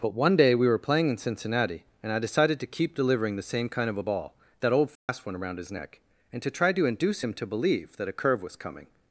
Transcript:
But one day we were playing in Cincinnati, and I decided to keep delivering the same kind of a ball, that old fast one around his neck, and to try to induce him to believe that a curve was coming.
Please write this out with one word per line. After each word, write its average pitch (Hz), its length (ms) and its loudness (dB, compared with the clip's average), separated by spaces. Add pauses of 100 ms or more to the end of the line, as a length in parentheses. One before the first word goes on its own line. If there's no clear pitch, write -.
But 104 140 -2
one 151 200 4
day 135 200 8
we 123 120 4
were 117 120 4
playing 156 320 2
in 110 80 -4
Cincinnati, 110 640 -2 (180)
and 110 100 -6
I 110 60 0
decided 151 420 2
to 123 80 -6
keep - 280 -4
delivering 120 400 0
the 98 80 -6
same 120 260 -4
kind 117 180 -2
of 101 120 -4
a 101 40 -4
ball, 92 320 -4 (280)
that 120 100 2
old 139 200 4
fast - 340 -10
one 95 100 -6
around 92 220 -6
his 90 160 -10
neck, 78 260 -12 (320)
and 120 100 -8
to - 80 -4
try 175 220 2
to 180 140 2
induce 156 380 0
him 113 120 -4
to 117 140 -6
believe 107 500 -2
that 98 120 -6
a 98 40 -8
curve 127 300 0
was 85 140 -12
coming. 73 320 -12 (220)